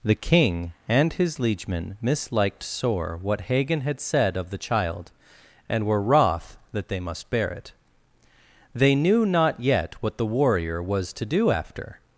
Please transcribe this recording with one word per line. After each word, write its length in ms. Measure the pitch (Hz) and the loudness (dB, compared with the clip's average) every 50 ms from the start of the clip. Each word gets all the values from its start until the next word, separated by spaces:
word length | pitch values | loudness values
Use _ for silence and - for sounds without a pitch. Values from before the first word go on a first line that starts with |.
| - | 2
The 120 | 104 107 | 0 0
king 580 | - - - 165 175 151 101 85 85 87 85 - _ _ | 0 2 2 4 4 4 2 0 -2 -6 -8 -10 _ _
and 260 | - 113 131 156 165 - | 2 2 2 2 2 0
his 240 | - 180 170 151 | -2 -2 -2 -2
liegemen 580 | - 127 117 107 90 - - 90 85 87 90 95 101 | -2 -2 -2 -2 -2 -4 -4 -4 -4 -4 -6 -8 -4
misliked 640 | 110 120 151 147 - - 120 110 101 101 - - - | -2 -2 -2 -2 -4 -2 0 2 2 0 0 -6 -12
sore 560 | - - - - 123 110 90 80 82 85 85 | -12 -8 -4 -2 -2 0 0 -2 -4 -6 -6
what 200 | 92 101 104 104 | -2 -2 -2 -2
Hagen 400 | - - 127 131 139 139 165 156 | -2 -2 0 0 0 0 -2 -2
had 200 | 127 147 143 - | -2 -4 -4 -4
said 340 | - - - 143 113 98 90 | -4 -2 2 2 2 2 2
of 140 | 95 90 87 | -2 -6 -4
the 80 | 98 | -8
child, 540 | 92 - - 120 110 90 85 82 87 87 - _ _ _ _ - - - - _ _ _ - | -10 -4 -2 0 0 0 0 -4 -6 -10 -14 _ _ _ _ -20 -20 -20 -20 _ _ _ -4
and 160 | - 113 107 | -2 0 2
were 160 | 104 107 104 | 2 0 2
wroth 560 | 101 110 139 151 135 92 82 85 - - - - - _ | 2 4 4 4 4 4 2 -2 -8 -14 -20 -20 -20 _
that 180 | - 107 92 - | -8 -8 -6 -4
they 100 | 104 92 | -6 -6
must 300 | 90 85 82 - - _ | -6 -6 -8 -10 -8 _
bear 200 | - 117 104 87 | -2 -2 -2 -2
it. 220 | 90 87 - - - _ _ _ _ _ _ _ _ _ _ _ _ _ _ _ _ _ _ _ _ | -6 -10 -14 -18 -20 _ _ _ _ _ _ _ _ _ _ _ _ _ _ _ _ _ _ _ _
They 220 | 120 131 139 139 | 2 4 4 4
knew 300 | 139 151 180 214 233 226 | 4 4 4 4 4 4
not 340 | 202 180 170 160 156 - - | 2 4 4 2 2 0 0
yet 360 | 120 135 131 92 80 - - - | 0 2 2 2 0 -4 -8 -4
what 160 | - 107 - | -4 -4 -2
the 80 | - 117 | -2 -2
warrior 560 | 107 110 127 147 131 104 87 82 82 82 85 | 0 2 2 2 4 2 2 0 -2 -4 -4
was 320 | 87 92 101 98 92 - - | -2 -2 -2 -2 -2 -4 -6
to 120 | - 113 | -8 -6
do 260 | 107 147 196 233 196 | -2 0 2 2 2
after. 500 | 110 82 73 - - - - - - - _ _ _ | 0 0 -4 -6 -10 -12 -12 -12 -14 -20 _ _ _